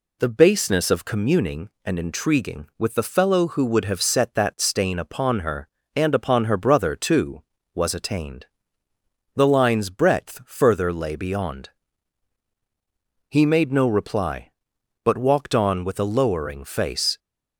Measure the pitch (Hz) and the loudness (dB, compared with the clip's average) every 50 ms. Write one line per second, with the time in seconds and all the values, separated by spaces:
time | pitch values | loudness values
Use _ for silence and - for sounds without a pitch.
0 | _ _ _ _ - 127 113 - 160 185 208 196 - - 101 90 - - 92 85 | _ _ _ _ -2 -2 6 6 6 6 6 2 0 0 0 0 2 0 -2 -2
1 | - - - 104 104 123 175 180 110 78 71 76 101 - _ _ _ 101 92 85 | -2 -6 -4 -2 0 0 0 0 0 -2 -6 -8 -10 -14 _ _ _ -6 -4 -4
2 | 82 85 - - - 156 156 135 101 - - 67 76 _ _ _ 110 110 - 117 | -4 -6 -8 -4 -2 0 0 0 0 -4 -10 -12 -14 _ _ _ -4 -2 -2 -2
3 | 110 - - 180 185 196 190 180 175 160 - - 135 117 113 113 98 101 98 85 | -4 -2 0 0 2 2 2 0 0 -2 -2 -2 -2 2 0 0 0 0 -4 -4
4 | - - - 131 120 - _ - 104 92 _ - - - - 110 98 95 90 87 | -2 -2 0 0 -2 0 _ -2 -2 -2 _ -4 -4 -2 -2 -2 -2 -2 -2 -4
5 | 82 _ - - 135 131 120 104 82 80 76 71 73 _ _ _ _ _ _ 139 | -6 _ -6 -4 -2 0 0 -2 -2 -4 -6 -8 -10 _ _ _ _ _ _ -2
6 | 156 156 139 123 - - 127 120 110 110 110 92 101 123 147 135 95 80 71 _ | 0 0 0 -2 0 0 0 2 2 0 -2 0 2 2 2 4 2 -2 -4 _
7 | - - 165 135 85 71 67 - _ _ _ _ _ _ _ 90 85 85 - 87 | -2 0 0 0 0 -2 -8 -16 _ _ _ _ _ _ _ -4 -2 -2 -2 -6
8 | - - 107 90 78 71 64 62 - _ _ _ _ _ _ _ _ _ _ _ | -6 -6 -6 -6 -8 -10 -12 -16 -20 _ _ _ _ _ _ _ _ _ _ _
9 | _ _ _ _ _ _ _ 131 139 139 139 135 127 120 117 110 101 95 90 - | _ _ _ _ _ _ _ 2 4 4 6 4 4 4 2 0 -2 -6 -2 0
10 | 165 185 135 82 _ - - - - _ - - 147 120 104 87 90 87 87 82 | 2 2 2 0 _ -10 -20 -20 -20 _ -2 4 4 4 4 4 0 -4 -2 -4
11 | 80 78 78 76 90 90 95 101 95 80 69 67 65 - _ _ _ _ _ _ | -6 -6 -6 -6 -6 -6 -4 -4 -4 -6 -8 -10 -16 -20 _ _ _ _ _ _
12 | _ _ _ _ _ _ _ _ _ _ _ _ _ _ _ _ _ _ _ _ | _ _ _ _ _ _ _ _ _ _ _ _ _ _ _ _ _ _ _ _
13 | _ _ _ _ _ _ - 143 151 147 160 165 160 127 135 139 131 123 107 101 | _ _ _ _ _ _ 2 2 4 4 4 2 2 2 2 2 2 4 2 0
14 | 92 - - 107 92 80 69 62 - _ _ _ _ _ _ _ _ _ _ _ | -2 0 -4 -2 -2 -2 -4 -8 -12 _ _ _ _ _ _ _ _ _ _ _
15 | _ 117 101 104 123 135 143 143 - - - 117 104 98 95 90 87 92 92 - | _ 0 0 2 2 2 2 2 0 0 0 2 2 2 0 0 -2 -4 -4 -2
16 | 101 104 107 131 135 120 92 82 73 73 71 69 69 - - - 95 71 58 - | -4 0 0 0 2 2 0 -2 -4 -6 -8 -12 -14 -8 -4 -4 -4 -4 -4 -4
17 | - - - _ _ _ _ _ _ _ _ | -4 -4 -6 _ _ _ _ _ _ _ _